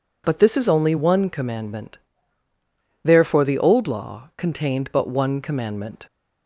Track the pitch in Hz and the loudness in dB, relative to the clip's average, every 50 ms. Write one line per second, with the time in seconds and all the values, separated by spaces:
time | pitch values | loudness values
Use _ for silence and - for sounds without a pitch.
0 | _ _ _ _ _ 165 160 - 202 220 - 277 247 226 160 156 156 156 160 151 | _ _ _ _ _ -4 2 4 4 4 4 0 2 2 2 2 2 0 0 0
1 | 143 170 185 196 196 180 - 147 131 120 113 113 110 104 104 107 104 - - _ | 2 2 2 2 0 -2 -4 -6 -6 -6 -6 -6 -8 -8 -10 -10 -12 -14 -20 _
2 | _ _ _ _ _ _ _ _ _ _ _ _ _ _ _ _ _ _ _ _ | _ _ _ _ _ _ _ _ _ _ _ _ _ _ _ _ _ _ _ _
3 | _ 147 165 165 165 - - 147 143 135 139 131 - 160 214 254 220 165 113 104 | _ 4 6 6 6 4 2 2 2 2 0 2 4 4 4 4 2 -2 -6 -6
4 | - - 101 104 127 160 _ - - 175 147 - 151 143 131 135 135 - - 143 | -8 -12 -14 -16 -18 -20 _ -6 -6 -6 -4 -4 -4 -2 -2 -4 -4 -2 -2 -2
5 | - - 123 135 135 135 139 139 - - 147 131 117 107 104 104 98 110 - _ | -2 0 -2 -2 -2 -2 -2 -4 -6 -6 -6 -4 -4 -6 -6 -8 -8 -10 -12 _
6 | - _ _ _ _ _ _ _ _ | -20 _ _ _ _ _ _ _ _